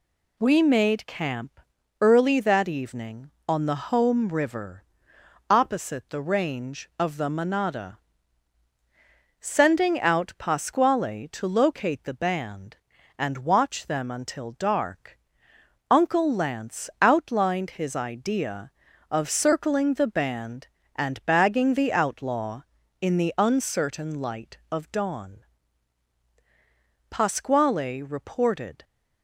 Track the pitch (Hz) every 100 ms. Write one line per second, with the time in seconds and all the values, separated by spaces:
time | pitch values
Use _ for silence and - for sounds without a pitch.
0 | _ _ _ _ 240 302 320 233 214 220
1 | - - 151 120 127 _ _ _ _ _
2 | 214 240 254 269 214 196 185 147 127 123
3 | 113 113 139 _ - 160 151 143 - 240
4 | 240 240 214 160 139 117 101 90 _ _
5 | _ - - _ _ 214 262 196 - 135
6 | _ 147 147 196 170 127 127 139 - -
7 | 170 147 147 151 175 196 196 131 95 101
8 | _ _ _ _ _ _ _ _ _ _
9 | _ _ _ _ - - 294 330 359 330
10 | 170 170 175 - - 156 - - 262 269
11 | 135 107 135 - 185 196 294 - 190 143
12 | - 127 175 175 113 101 95 - _ _
13 | _ - 143 131 135 196 277 - - 143
14 | 123 123 127 - 117 120 196 196 95 95
15 | - _ _ _ _ _ _ _ _ 269
16 | 339 349 320 220 151 117 113 - - _
17 | 214 320 - 226 190 185 185 - 151 139
18 | 120 120 156 214 127 101 113 _ _ _
19 | _ 156 151 - 294 320 311 277 285 269
20 | 269 170 139 120 113 120 - _ _ -
21 | 139 135 - 165 196 226 262 262 277 -
22 | 147 - 131 120 110 113 - _ _ _
23 | 185 175 170 - 214 262 - - 143 -
24 | 156 151 131 113 113 - _ 160 156 214
25 | 202 139 95 104 _ _ _ _ _ _
26 | _ _ _ _ _ _ _ _ _ _
27 | _ - 214 - - 277 302 185 131 131
28 | 139 143 - - 240 202 104 - - _
29 | _ _